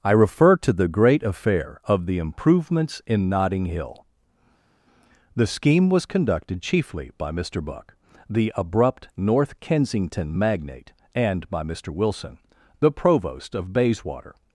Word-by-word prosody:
I 100 - +2
refer 110 - +7
to - - 0
the 90 -1 +1
great 120 - +5
affair 100 -7 -2
of 100 -4 +1
the 95 -1 -2
improvements 160 - 0
in 100 -5 0
Notting 95 -1 0
Hill. 85 -5 -9 1.3
The 120 -1 +3
scheme 165 - +3
was 185 -3 +2
conducted 170 - -2
chiefly 130 - -2
by 75 - -6
Mister 90 +2 -5
Buck, 75 -2 -13 0.3
the 110 +1 +1
abrupt 110 +8 0
North 115 +10 0
Kensington 100 - -2
magnate, 85 - -3 0.2
and 100 -8 -1
by 80 -2 -5
Mister 80 +1 -9
Wilson, 105 +5 -4 0.4
the 150 0 +4
Provost 150 - 0
of 95 0 -7
Bayswater. 120 -2 -2
105 Hz, 135 wpm, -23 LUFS, 90-140 Hz, 1.3 s, refer